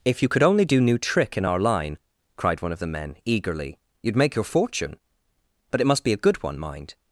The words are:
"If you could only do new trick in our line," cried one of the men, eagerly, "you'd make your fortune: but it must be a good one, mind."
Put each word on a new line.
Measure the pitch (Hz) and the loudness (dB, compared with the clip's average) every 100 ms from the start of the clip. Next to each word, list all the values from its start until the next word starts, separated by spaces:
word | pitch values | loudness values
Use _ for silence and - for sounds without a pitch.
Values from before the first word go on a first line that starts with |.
"If | 127 123 | 0 0
you | 147 | 0
could | 135 | 4
only | 151 208 | 4 4
do | 185 131 | 4 4
new | 120 120 | 4 2
trick | - - 127 - | 0 0 0 -2
in | |
our | 92 90 | 0 2
line," | 110 101 76 76 _ _ _ - | 2 0 -2 -8 _ _ _ -4
cried | 90 85 | -2 -2
one | 85 | -4
of | 82 | -4
the | 85 | -6
men, | 78 76 73 - | -6 -8 -8 -2
eagerly, | 113 92 80 69 - _ _ | -2 -2 -6 -8 -12 _ _
"you'd | 117 113 | -2 0
make | 143 117 | 0 0
your | |
fortune: | 104 160 214 - 78 - _ _ _ _ _ _ _ | 0 0 0 -4 -8 -10 _ _ _ _ _ _ _
but | - | 0
it | 135 | 2
must | 139 | 2
be | 117 | 0
a | 104 | 2
good | 196 196 | 2 2
one, | 71 71 | -6 -8
mind." | 78 71 73 - _ | -10 -12 -16 -20 _